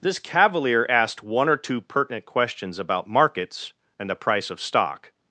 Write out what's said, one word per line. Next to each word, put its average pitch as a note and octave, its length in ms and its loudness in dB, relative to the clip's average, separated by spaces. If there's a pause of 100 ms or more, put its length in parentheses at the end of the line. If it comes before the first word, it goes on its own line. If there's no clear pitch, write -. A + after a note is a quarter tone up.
This F#3 160 -2
cavalier D#3+ 720 2
asked A#2 320 2
one A#2 260 0
or D3+ 100 2
two B2+ 220 -6
pertinent B2+ 460 -4
questions G2+ 540 -2
about F2+ 280 -2
markets A2+ 680 0 (260)
and G2 100 -8
the F#2+ 60 -4
price G#2 340 -2
of F2+ 100 -10
stock. - 520 -2 (180)